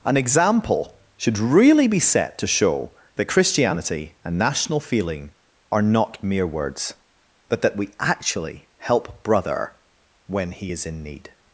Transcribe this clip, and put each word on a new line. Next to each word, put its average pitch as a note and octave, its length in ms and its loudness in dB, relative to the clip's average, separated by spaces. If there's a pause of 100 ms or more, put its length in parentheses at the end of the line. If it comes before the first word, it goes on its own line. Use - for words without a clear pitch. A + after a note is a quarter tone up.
An C#3 140 2
example C#3 800 0 (180)
should A2+ 220 0
really A#3 500 6
be G#3 120 2
set - 400 0
to - 80 -2
show D2 440 0 (260)
that G#2 120 -2
Christianity F2 1000 0
and F2 120 -4
national C#3+ 440 0
feeling E2 520 -4 (400)
are G#2 100 2
not G#2+ 400 2
mere G2 240 0
words, D2 480 -6 (540)
but A2+ 140 -2
that A2 140 0
we G2+ 220 -6
actually - 760 -6
help - 460 -2
brother F#2+ 540 -2 (500)
when F#2 260 -4
he F#2 200 -10
is E2 140 -8
in D#2+ 180 -10
need." D2 320 -16 (180)